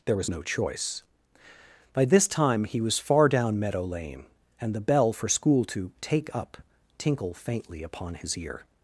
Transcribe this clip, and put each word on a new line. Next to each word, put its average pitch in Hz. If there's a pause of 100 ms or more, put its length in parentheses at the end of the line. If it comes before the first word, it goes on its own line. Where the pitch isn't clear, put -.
There 110
was 95
no 80
choice. - (880)
By 135
this 190
time 117
he 113
was 110
far 147
down 117
Meadow 95
Lane, 82 (360)
and 110
the 110
bell 117
for 104
school 135
to 92 (100)
"take 151
up" - (420)
tinkle 110
faintly 90
upon 85
his 80
ear. 73 (180)